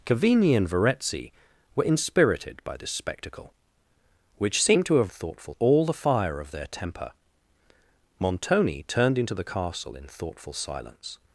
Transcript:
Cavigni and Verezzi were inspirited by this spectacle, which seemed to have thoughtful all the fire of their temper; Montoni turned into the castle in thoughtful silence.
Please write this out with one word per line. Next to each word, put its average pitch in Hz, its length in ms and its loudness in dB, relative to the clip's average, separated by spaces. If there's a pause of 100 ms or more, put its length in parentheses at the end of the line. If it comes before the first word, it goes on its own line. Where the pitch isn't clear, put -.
Cavigni 185 500 4
and 98 120 4
Verezzi 90 640 -2 (440)
were - 80 0
inspirited - 800 2
by 65 120 -8
this - 160 -10
spectacle, - 640 -10 (840)
which 101 240 0
seemed 185 240 4
to 160 100 4
have 110 160 4
thoughtful - 500 -10
all 143 280 4
the 160 80 -2
fire 98 460 0
of 73 120 -12
their 73 140 -8
temper; - 460 -10 (1080)
Montoni 92 640 0
turned 127 340 0
into 117 160 -2
the 90 100 -6
castle 87 520 -6
in 67 100 -14
thoughtful - 480 -12
silence. - 640 -12 (160)